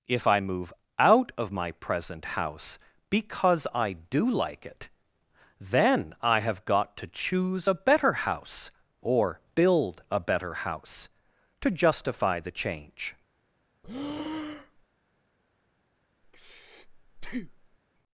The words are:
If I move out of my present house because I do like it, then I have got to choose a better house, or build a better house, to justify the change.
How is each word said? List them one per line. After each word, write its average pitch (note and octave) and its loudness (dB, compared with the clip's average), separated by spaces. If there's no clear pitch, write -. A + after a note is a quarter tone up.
If B2 0
I G#2 6
move F#2 -4
out A3 6
of G#2+ -4
my F2 -4
present F2 -6
house - -6
because F3+ 2
I A2+ 0
do D3 0
like F2 -2
it, - -14
then A#2+ 2
I A2+ 4
have G#2+ -4
got G2+ 0
to - -10
choose F#3 -2
a F#3+ 4
better C4 4
house, - -4
or A2 0
build E3 2
a G2+ 0
better F2 -2
house, - -8
to C#4 0
justify B2+ 0
the E2+ -10
change. - -8